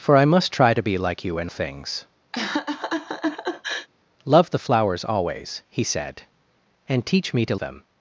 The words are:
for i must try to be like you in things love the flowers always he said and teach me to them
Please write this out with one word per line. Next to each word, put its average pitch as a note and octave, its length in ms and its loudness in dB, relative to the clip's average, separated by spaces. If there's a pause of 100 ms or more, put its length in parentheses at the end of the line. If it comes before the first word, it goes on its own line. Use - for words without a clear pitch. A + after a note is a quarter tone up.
for D3 160 6
i C#3 80 8
must F3 260 4
try A#2+ 220 4
to A2 80 2
be G2+ 160 0
like F2+ 260 -2
you E2+ 140 -4
in E2+ 140 -4
things C#2+ 560 -8 (2250)
love D#3 240 6
the - 140 -4
flowers G#2+ 420 0
always F2 640 -4
he A#2+ 140 -4
said C#2+ 400 -6 (640)
and B2+ 200 -2
teach - 260 0
me A#2 140 2
to G2+ 100 -2
them C2+ 280 -10 (180)